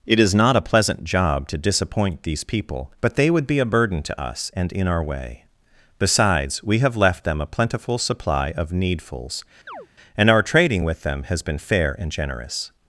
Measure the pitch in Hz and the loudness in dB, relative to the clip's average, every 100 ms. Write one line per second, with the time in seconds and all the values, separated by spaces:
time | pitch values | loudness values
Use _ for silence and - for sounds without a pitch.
0 | - 110 104 104 117 123 - 113 104 - | 6 6 8 6 6 4 4 2 2 -4
1 | 85 92 90 71 71 78 95 98 90 - | -2 0 2 0 -4 -4 -2 -2 -2 -2
2 | 98 87 87 76 - 110 - 67 64 - | -2 -4 -6 -6 -4 -6 -4 -10 -10 -4
3 | 120 - 147 170 135 147 120 113 117 82 | -2 2 2 2 0 -2 2 0 0 -2
4 | 73 - 65 - - 92 90 98 92 85 | -6 -8 -8 -8 -8 -4 -4 -2 0 0
5 | 76 67 64 62 _ _ _ _ _ _ | -2 -6 -8 -14 _ _ _ _ _ _
6 | 98 - 107 82 71 - - 110 135 113 | 0 2 2 2 -2 -6 -2 0 0 4
7 | 98 87 87 76 73 - 113 - - 120 | 2 2 -4 -4 -4 -2 -2 -4 -4 -4
8 | - 120 - 71 69 82 80 90 92 85 | -4 -4 -2 -2 -2 -4 -4 -2 -2 -4
9 | - 64 62 - - _ - 679 440 _ | -6 -14 -10 -12 -14 _ -20 -20 -20 _
10 | - - 107 110 - 156 175 98 82 80 | -14 2 6 6 4 2 4 2 -2 -2
11 | 78 69 71 85 - 73 - 101 76 - | -4 -6 -4 -4 -4 -6 0 0 0 -2
12 | 80 - 71 62 60 - - _ | -8 -4 -6 -6 -10 -10 -12 _